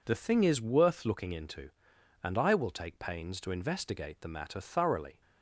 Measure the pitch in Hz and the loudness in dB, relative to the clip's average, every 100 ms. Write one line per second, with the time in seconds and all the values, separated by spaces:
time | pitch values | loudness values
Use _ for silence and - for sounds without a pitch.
0 | - 113 - 233 185 139 110 135 175 - | 0 -2 2 4 6 4 4 6 6 4
1 | 110 101 90 85 78 - 67 _ _ _ | -2 -2 -4 -6 -8 -12 -14 _ _ _
2 | _ _ 87 95 160 214 113 - 85 _ | _ _ -2 2 4 2 0 -4 -10 _
3 | - 85 82 92 - 90 104 185 - 98 | -6 -6 -6 -6 -4 -2 -2 -4 -6 -6
4 | 76 78 85 80 73 98 - 175 170 95 | -6 -10 -10 -8 -8 -10 -4 0 2 0
5 | 71 - _ _ | -4 -16 _ _